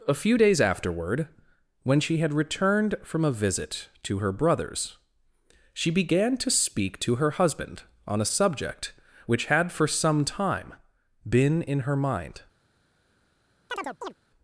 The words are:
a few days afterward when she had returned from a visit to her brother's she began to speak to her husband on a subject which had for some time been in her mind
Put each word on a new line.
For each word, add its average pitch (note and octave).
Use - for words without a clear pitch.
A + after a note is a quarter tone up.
a C#3+
few A3
days G#3
afterward F#2
when C#3
she E3
had D#3
returned G3
from D#3+
a D3+
visit -
to G2
her G2
brother's C3+
she -
began F#3+
to -
speak -
to A#2+
her D3
husband -
on G#2
a G#2+
subject -
which A#2
had E3
for D#3
some D3+
time C3+
been C#3
in C#3+
her C#3
mind A#2+